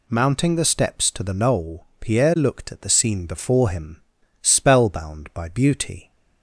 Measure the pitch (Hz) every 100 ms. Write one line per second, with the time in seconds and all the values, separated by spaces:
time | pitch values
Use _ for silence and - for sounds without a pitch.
0 | _ 117 135 139 170 170 151 - 127 -
1 | - - 98 95 120 110 80 85 _ _
2 | - 113 147 170 131 - - - 101 -
3 | 117 101 82 87 - 127 117 85 78 80
4 | _ _ _ _ - - 139 131 113 82
5 | 80 78 73 - 85 113 139 131 - 90
6 | _ _ _ _